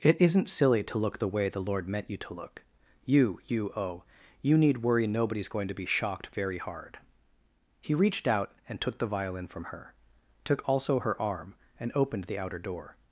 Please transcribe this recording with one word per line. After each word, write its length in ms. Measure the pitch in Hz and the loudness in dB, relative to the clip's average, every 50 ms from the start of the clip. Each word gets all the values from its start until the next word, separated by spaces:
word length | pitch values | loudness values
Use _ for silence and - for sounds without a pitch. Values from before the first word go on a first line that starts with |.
"It 180 | - 156 160 - | 6 4 6 6
isn't 300 | 180 170 170 196 - - | 4 6 6 4 4 4
silly 340 | - - 143 135 120 107 98 | 4 6 6 6 4 4 2
to 120 | - - | -2 -2
look 220 | 110 107 104 - - | 0 -2 -2 -2 -2
the 80 | 113 | -4
way 200 | 95 98 104 101 | -2 0 0 0
the 140 | 98 - 98 | 0 -2 -4
Lord 260 | 92 101 98 95 87 | -4 -2 -2 -2 -2
meant 220 | 92 101 104 101 - | -4 -6 -6 -4 -6
you 80 | 101 | -8
to 160 | - - - | -8 -8 -10
look. 300 | 92 87 82 - _ - _ _ _ _ _ _ _ _ _ | -10 -12 -12 -14 _ -20 _ _ _ _ _ _ _ _ _
You 360 | - 135 143 131 107 85 - _ | 4 4 6 6 4 2 -6 _
you 240 | - 123 113 104 98 - | -2 -2 -2 -2 -2 -4
oh, 280 | 110 98 92 87 90 - _ _ - - - _ _ | -4 -4 -4 -6 -10 -14 _ _ -20 -20 -20 _ _
you 160 | - 139 156 | 2 4 6
need 220 | 160 156 147 131 120 | 6 6 6 4 2
worry 280 | 113 120 120 117 113 | 2 2 2 2 2
nobody's 420 | 107 104 113 117 110 110 107 98 - | 2 2 0 0 0 0 -4 -4 -4
going 200 | - 107 101 95 | -2 -4 -4 -4
to 60 | 95 | -4
be 100 | - 92 | -6 -4
shocked 440 | - - - 117 104 95 - - - | -4 -2 -2 -2 -4 -6 -8 -12 -8
very 280 | - 104 98 95 92 | -6 -4 -4 -2 -4
hard." 420 | 87 - 101 87 82 - - - - - _ _ _ _ _ _ _ _ _ _ _ _ _ _ _ | -4 -6 -8 -10 -10 -14 -16 -18 -20 -20 _ _ _ _ _ _ _ _ _ _ _ _ _ _ _
He 120 | - - 151 | -2 -2 2
reached 320 | 151 190 214 - - - | 4 4 2 2 0 0
out 280 | 127 110 101 101 - - _ _ - | 2 2 2 0 -4 -8 _ _ -12
and 120 | 110 - | -8 -4
took 180 | - 127 110 - | -4 -4 -2 -2
the 80 | 120 | -4
violin 400 | 104 104 98 98 95 92 92 90 87 | -2 -2 -2 -2 -4 -4 -6 -8 -10
from 160 | - 87 82 | -10 -12 -10
her; 300 | - - 87 - - _ _ _ _ _ _ _ _ _ _ _ | -10 -12 -14 -14 -18 _ _ _ _ _ _ _ _ _ _ _
took 220 | - 147 - - | -2 -2 0 2
also 340 | - 135 135 - - 139 127 | 0 0 0 2 0 0 0
her 200 | - 117 101 - | 0 -2 -2 0
arm 340 | 113 104 95 85 90 95 - _ _ _ _ - | -2 -2 -2 -4 -8 -14 -18 _ _ _ _ -10
and 100 | 120 120 - | -8 -2 0
opened 300 | 143 139 135 - 101 90 | 0 0 0 0 -6 -4
the 140 | 92 104 98 | -6 -6 -6
outer 220 | 95 92 90 87 | -4 -6 -6 -8
door. 360 | 85 101 90 85 76 - - _ _ _ | -6 -8 -8 -8 -10 -14 -18 _ _ _